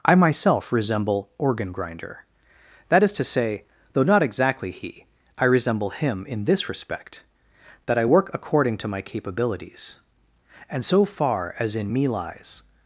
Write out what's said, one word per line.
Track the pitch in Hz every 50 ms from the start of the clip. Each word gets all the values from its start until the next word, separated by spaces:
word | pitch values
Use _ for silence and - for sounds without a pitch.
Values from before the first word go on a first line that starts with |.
| -
I | - 175
myself | 185 180 160 147 - - 202 151 101 - -
resemble | 123 117 107 104 110 107 104 104 101 101 98 _ _
organ | - 151 135 120 110 104 92
grinder. | 90 95 90 82 85 82 - - - - _ _ _ _ _ _ _ _ _ _ - _ _ _
That | 160 190 208
is | 196 -
to | - 135
say, | - - 127 120 110 107 98 _ _ _ _ _ _ _
though | 143 131
not | 160 208 202 160
exactly | 120 104 131 131 135 127 - - 92
he, | 90 - - 87 - - _ _ _ _ _ _ _
I | - 131
resemble | 127 127 127 - 123 113 104 104 98
him | - - 151 139 107 92 101
in | - 127 107 101
this | 131 190 196 -
respect, | - 92 - - - 82 - - - - - _ _ _ _ _ _ _ _ _ - - _ _
that | - 120
I | 117 113
work | 120 143 190 185 - -
according | - - - - 151 139 123 110 104
to | -
my | 110 98 98
capabilities, | 95 - - 110 - 101 92 104 120 120 101 - 82 - - - - - - _ _ _ _ _ _ _ _ _ _ _ - - - _
and | - 131 117
so | - 185 196 208
far | 190 - - 151 131 117 95 87 87 - -
as | 117 107 104
in | 110 104 101
me | 113 131 143
lies. | 135 113 98 85 82 - - - - - - _ _ _ _ _